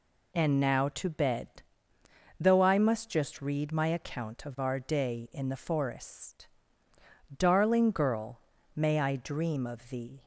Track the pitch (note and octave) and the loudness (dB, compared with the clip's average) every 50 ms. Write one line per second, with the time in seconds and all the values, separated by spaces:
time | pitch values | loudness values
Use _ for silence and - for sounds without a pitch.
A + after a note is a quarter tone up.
0 | _ _ _ _ _ _ _ E3+ D#3+ D3 C#3+ C#3 C#3 C3+ C3+ C3+ C3+ C#3+ - - | _ _ _ _ _ _ _ 0 2 2 4 4 2 2 2 2 0 0 -2 -4
1 | - F3+ D#3 - D3 C3 A#2+ A#2 B2 - _ - - _ _ _ _ _ _ _ | -6 -6 -2 0 0 0 0 -2 -6 -12 _ -20 -20 _ _ _ _ _ _ _
2 | _ _ _ _ _ - - _ D#3 F#3 F#3 F#3 F#3 F#3 F#3+ G3+ G#3+ A3 A#3 - | _ _ _ _ _ -20 -10 _ 4 6 6 8 6 6 6 4 4 2 2 0
3 | - - - D#3+ C#3+ - - - C3+ C#3+ C#3+ C#3+ D3+ D3 D#3 D#3 D#3 D#3+ E3 E3+ | -4 -2 -2 -2 -2 -2 -6 -8 -4 -4 -2 -2 -2 -2 -2 0 0 0 -2 -4
4 | _ - - B2+ A#2 A2 A#2 - - D3 B2+ C#3 C3+ C3 C3 C3+ B2 - D#3 D3 | _ -8 -8 -8 -8 -8 -10 -10 -12 -10 -6 -4 -4 -2 -2 -4 -4 -2 -2 0
5 | C3+ B2 A#2+ A#2 A#2 - - D3 C3+ C3 C3 - - - E3 D#3 C#3 B2 - - | 0 -2 -4 -6 -10 -12 -8 -6 -4 -4 -4 -6 -4 -2 -2 0 0 -2 -4 -10
6 | - - - - - - _ _ - - _ _ _ _ _ _ _ _ _ _ | -16 -18 -18 -18 -20 -20 _ _ -20 -20 _ _ _ _ _ _ _ _ _ _
7 | - - - _ - _ C#3+ _ F3+ F3+ F3 G3 G#3 A3 A#3 A#3 A#3 A3+ - - | -20 -20 -20 _ -20 _ -4 _ 2 4 4 4 4 4 4 4 2 2 2 2
8 | D3 C3+ A#2+ G#2+ G#2+ A2+ A#2+ _ _ _ _ _ _ _ _ D3+ D#3 D3+ D3+ D3+ | 0 0 0 -2 -6 -10 -12 _ _ _ _ _ _ _ _ -2 0 2 2 2
9 | C#3+ C#3 C#3 C3 - - C#3+ D3+ E3 E3+ D#3 C3+ B2 A#2+ A#2+ A2+ - - C3 B2 | 0 0 -2 -4 -6 -6 -4 -2 -2 -2 -2 -2 -4 -6 -6 -10 -10 -10 -10 -8
10 | A#2 A#2 C3 C3+ _ | -8 -10 -14 -18 _